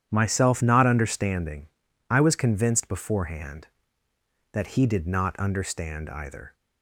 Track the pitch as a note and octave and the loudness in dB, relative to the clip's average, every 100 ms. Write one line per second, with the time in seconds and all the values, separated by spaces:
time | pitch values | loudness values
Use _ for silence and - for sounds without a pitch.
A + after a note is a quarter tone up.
0 | _ G#2+ A2 - B2+ B2 A#2+ A#2+ B2+ A#2+ | _ 0 0 4 2 4 4 6 6 4
1 | A2 - G2+ F#2 D#2+ D2 D2 _ _ _ | 0 -2 -2 -2 -4 -8 -14 _ _ _
2 | _ B2+ D#3 - B2 G2 A#2 A#2 - F#2+ | _ 2 4 2 0 2 0 0 -4 -10
3 | - G#2+ E2 D#2+ C#2+ D2+ - _ _ _ | -2 -2 -2 -8 -12 -14 -20 _ _ _
4 | _ _ _ _ _ G#2+ F#2 - C3 G#2 | _ _ _ _ _ -6 -2 0 2 0
5 | E2 F#2 F#2 - G2 F#2+ F#2 - E2 D#2 | -2 -2 -2 -2 -4 -2 -4 -8 -8 -8
6 | D#2 D2 D2 - - _ _ _ | -10 -10 -12 -14 -18 _ _ _